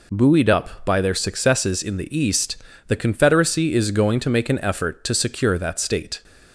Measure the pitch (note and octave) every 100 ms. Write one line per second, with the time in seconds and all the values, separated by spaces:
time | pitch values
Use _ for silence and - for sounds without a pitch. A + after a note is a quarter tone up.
0 | _ G2+ C3 E3 G#2+ F#2 - - - F#2+
1 | F#2+ F#2 - - C3 C3 G2 F2+ - F#2+
2 | F2 D#3+ B2+ F#2 - - - - - G#2+
3 | A#2+ G#2 D3 D#3+ D#3+ - D#3+ A#2 G#2+ G#2
4 | G#2 A#2+ C3+ A#2 A#2 C3 G2+ - E2+ -
5 | - A#2 A#2 - A#2 F2+ F2 - - F2+
6 | - - - - -